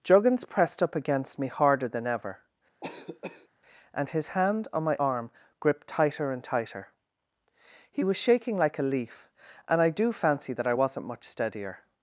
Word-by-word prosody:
Juggins 240 +7 +6
pressed 175 -2 +1
up 175 -1 +1
against 140 -3 -2
me 135 -1 -2
harder 140 -1 +3
than 120 +1 -5
ever, 100 -7 -4 1.5
and 140 0 -3
his 155 -3 -1
hand 200 +4 +1
on 160 - -1
my 155 -2 +1
arm 130 -4 -1 0.3
gripped 150 -1 +1
tighter 150 -2 0
and 125 -1 -6
tighter. 115 -6 -4 1.0
He - - -2
was 195 0 +1
shaking 235 -3 +3
like 155 -3 +1
a - - -1
leaf, 135 -3 -4 0.4
and 165 0 +4
I 165 0 +6
do 220 +7 +1
fancy 145 -8 0
that 125 0 -4
I 120 - +3
wasn't 135 +2 0
much 120 -1 -10
steadier. 100 -5 -5
145 Hz, 165 wpm, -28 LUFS, 125-165 Hz, 1.5 s, Juggins